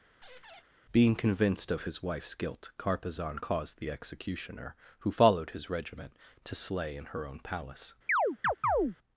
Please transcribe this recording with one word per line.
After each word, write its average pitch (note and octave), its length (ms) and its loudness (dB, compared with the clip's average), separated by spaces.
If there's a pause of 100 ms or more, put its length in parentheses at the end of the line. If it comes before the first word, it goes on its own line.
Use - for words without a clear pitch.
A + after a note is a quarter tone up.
(920)
Being A#2 240 8
convinced G2+ 540 2
of E2 140 -2
his - 200 -6
wife's E2 320 -4
guilt, - 440 -6
Carpezan F2 600 -2
caused D#2+ 420 -2
the D2+ 120 -4
executioner - 840 -8 (260)
who G2+ 100 0
followed F#2+ 420 6
his - 200 -10
regiment E2+ 440 -6 (320)
to - 100 -4
slay E2 400 -2
in C#2+ 100 -10
her D2+ 200 -6
own C#2 140 -10
palace. - 540 -8 (1200)